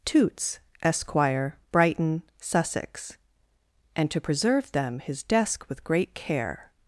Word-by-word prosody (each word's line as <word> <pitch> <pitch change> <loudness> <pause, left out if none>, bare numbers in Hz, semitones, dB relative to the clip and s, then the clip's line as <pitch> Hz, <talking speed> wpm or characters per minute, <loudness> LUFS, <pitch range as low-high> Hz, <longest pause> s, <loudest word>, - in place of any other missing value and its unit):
Toots, 310 - +3 0.2
Esquire, 145 -4 +1
Brighton, 165 -1 +4 0.2
Sussex," 170 -2 -2 0.8
and 155 -2 +1
to 165 - -1
preserve 230 - +1
them 130 -4 -2
his 140 -1 -7
desk 225 -2 +1
with 135 - -9
great 165 +3 +1
care. - - -4
160 Hz, 115 wpm, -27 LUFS, 140-175 Hz, 0.8 s, Brighton